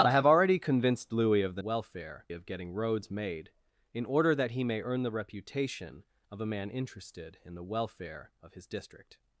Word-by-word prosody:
I 125 - +7
have 140 +1 +6
already 180 +5 +8
convinced 125 -6 +1
Louis 110 -3 +4
of 95 -1 -4
the 95 - -5
welfare 110 +2 -6
of 85 +1 -11
getting 90 -2 -8
roads 110 +1 -2
made, 100 -6 -6 0.4
in 120 +1 -4
order 155 +5 +4
that 130 -4 0
he 130 +1 -2
may 115 -3 -1
earn 125 +2 -2
the 120 - -1
reputation 110 +6 -6 0.3
of 100 +2 -12
a 110 - -3
man 100 -2 -4
interested 100 -10 -9
in 90 - -15
the 85 - -11
welfare 110 +4 -6
of - - -22
his - - -17
district. - - -12
110 Hz, 190 wpm, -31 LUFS, 100-125 Hz, 0.4 s, already